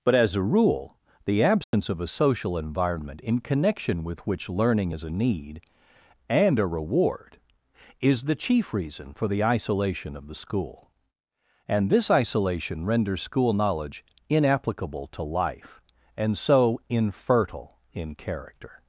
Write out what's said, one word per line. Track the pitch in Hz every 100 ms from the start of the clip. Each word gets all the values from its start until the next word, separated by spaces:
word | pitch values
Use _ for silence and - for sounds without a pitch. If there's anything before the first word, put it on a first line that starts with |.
But | -
as | 127 110
a | 98
rule, | 98 196 220 67 67 _ _ _
the | - 101
absence | 143 214 - 107 -
of | 87
a | 87
social | - 147 117 101 85
environment | 78 76 90 85 73 -
in | 107 120
connection | - 139 185 214 - 87
with | 82 85
which | - 90 -
learning | 90 113 110 92
is | 82
a | 80
need | 87 123 90 73 78 _ _ _ _ _ _ -
and | 127 202 123
a | 95
reward | 82 78 139 160 - - - _ _ _ _ - _
is | 131 127
the | 139 151
chief | - 247 -
reason | 107 80 - 69
for | - 107
the | 101
isolation | 107 120 - 98 98 90 76 71
of | 71
the | 78
school; | - 101 87 - _ _ _ _ _ _ _ _ -
and | 104 101
this | 226 -
isolation | 165 120 113 95 90 - 80 90
renders | 117 101 92
school | - 135 123
knowledge | 104 104 82 76 - _ _ _
inapplicable | 156 143 135 - - 90 71 -
to | -
life | 78 85 85 65 - - _ _ _ -
and | 110 101
so | - 139 120 113 _
infertile | 120 110 - - 123 101 67 60 _ _
in | 95 80 76
character. | - 78 67 _ - -